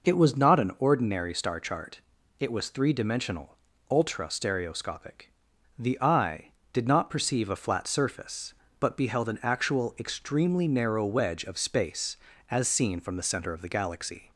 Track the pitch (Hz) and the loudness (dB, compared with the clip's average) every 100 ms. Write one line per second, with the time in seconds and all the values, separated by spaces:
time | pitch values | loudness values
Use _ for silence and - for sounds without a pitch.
0 | - 175 156 135 139 170 95 - 131 143 | 4 6 6 8 6 6 4 0 2 4
1 | 113 95 87 85 101 82 - 82 - - | 2 0 -2 -4 -4 -4 -6 -8 -10 -16
2 | _ _ _ _ 131 113 - - 143 123 | _ _ _ _ -4 -4 -4 0 2 2
3 | 107 120 - 87 69 _ _ _ _ 143 | 0 -2 -4 -6 -8 _ _ _ _ 2
4 | 165 - 80 - 107 95 85 78 - 78 | 2 -4 -6 -4 -2 -2 -4 -6 -8 -10
5 | - - - _ _ _ _ - 120 131 | -14 -20 -20 _ _ _ _ -6 -4 0
6 | 139 160 92 78 - _ _ 123 120 151 | 2 2 2 -4 -14 _ _ -2 4 2
7 | - 151 - 127 98 92 - 92 - - | 2 -4 -2 -2 -2 -2 0 -2 0 0
8 | 135 - - - - - _ _ 127 - | 0 -4 -14 -12 -12 -18 _ _ -2 0
9 | 123 123 113 107 117 123 - 139 120 - | 0 0 -2 -2 -2 0 0 0 -2 -6
10 | 117 - - 147 175 180 170 127 117 110 | -10 -10 -2 2 2 2 2 2 2 2
11 | 104 113 101 85 - 90 - 131 82 - | 2 2 0 -2 -8 -6 -2 0 0 -4
12 | - - - - _ 127 123 - 117 87 | -8 -8 -20 -20 _ -2 0 2 0 -2
13 | - 90 - 92 87 82 87 107 92 85 | -6 -6 -4 -4 -4 -8 -4 -4 -4 -6
14 | - 87 - | -12 -14 -18